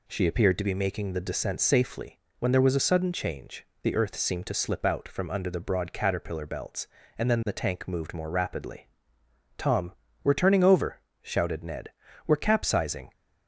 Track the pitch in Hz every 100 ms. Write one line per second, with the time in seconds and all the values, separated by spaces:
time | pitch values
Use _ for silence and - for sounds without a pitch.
0 | _ - 87 - 101 90 101 95 98 -
1 | 101 92 92 - 104 87 - 127 123 -
2 | 55 _ _ _ 127 127 131 135 - 180
3 | 180 175 90 69 - - _ _ 120 92
4 | 110 - - 87 90 104 - 95 98 82
5 | - - 90 95 90 87 85 92 87 -
6 | 101 92 - 80 76 76 62 - - -
7 | - - 123 117 110 - 107 92 - 87
8 | 80 82 78 90 90 76 65 55 _ _
9 | _ _ _ _ _ - 143 113 87 -
10 | _ _ 135 139 185 196 185 180 78 -
11 | _ _ - - 85 78 82 71 - _
12 | - - - 151 - 214 - 95 78 71
13 | 64 _ _ _